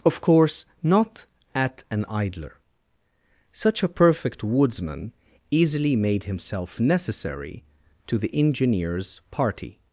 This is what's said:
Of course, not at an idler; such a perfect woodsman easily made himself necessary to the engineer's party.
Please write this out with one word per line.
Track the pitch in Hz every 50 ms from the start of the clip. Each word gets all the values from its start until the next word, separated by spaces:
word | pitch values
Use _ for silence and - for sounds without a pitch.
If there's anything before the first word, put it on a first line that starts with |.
| _
Of | 170 165 -
course, | - - 165 160 160 151 - - - _ _ _
not | - 160 185 208 220 - _ - - _ _ _ _ _ _
at | 131 131 131 - - - _
an | 110 104 104 -
idler; | 107 104 104 98 95 87 76 - - _ _ _ _ _ _ _ _ _ _ _ _ _ _ _ _ _ _ _
such | _ - - 220 214 - 190
a | 175
perfect | - - 175 170 160 - - 127 - - -
woodsman | 107 117 135 143 127 113 - 90 78 73 73 90 113 _ _ _ _ _ _ _ _
easily | 147 156 170 156 147 147 147 147 139
made | 110 104 104 104 101 -
himself | 104 98 87 - - - 95 90 - - -
necessary | 113 135 175 180 - - 107 - - 78 69 71 71 82 - - _ _ _ _ _ _ _ _ _
to | - 123
the | 107 101 - -
engineer's | 147 147 151 139 - 131 123 113 92 85 82 87 90 95 - - - _ _
party. | - - 135 110 95 - - - - _ _ _